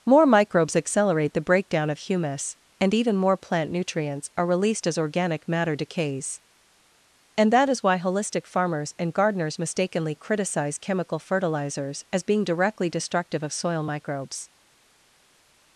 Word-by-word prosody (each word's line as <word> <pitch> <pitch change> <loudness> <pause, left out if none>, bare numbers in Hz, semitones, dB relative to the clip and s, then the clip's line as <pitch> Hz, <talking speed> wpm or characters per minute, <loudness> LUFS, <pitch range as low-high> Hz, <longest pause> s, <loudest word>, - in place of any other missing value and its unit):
More 280 +6 +9
microbes 205 - +5
accelerate 165 -3 +2
the 165 -3 -2
breakdown 180 -5 +2
of 150 - -6
humus 155 -8 -3 0.2
and 190 0 +3
even 230 0 +3
more 190 0 +3
plant 170 -4 -2
nutrients 155 -6 -4
are 175 - 0
released 195 +3 +1
as 170 - 0
organic 160 0 -1
matter 165 -2 0
decays. 145 -2 -4 1.0
And 215 +1 +5
that 270 +3 +6
is 245 -4 0
why 185 -2 +4
holistic 185 -1 -2
farmers 165 -5 -2
and 170 -2 -3
gardeners 190 -7 +1
mistakenly 170 -2 -2
criticize 160 -5 -2
chemical 175 -4 -3
fertilizers 145 -6 -3
as 190 -2 -1
being 210 +2 +2
directly 185 +1 0
destructive 165 -1 -3
of 150 -2 -5
soil 170 -3 -2
microbes. 150 -2 -7
175 Hz, 140 wpm, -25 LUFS, 155-190 Hz, 1.0 s, More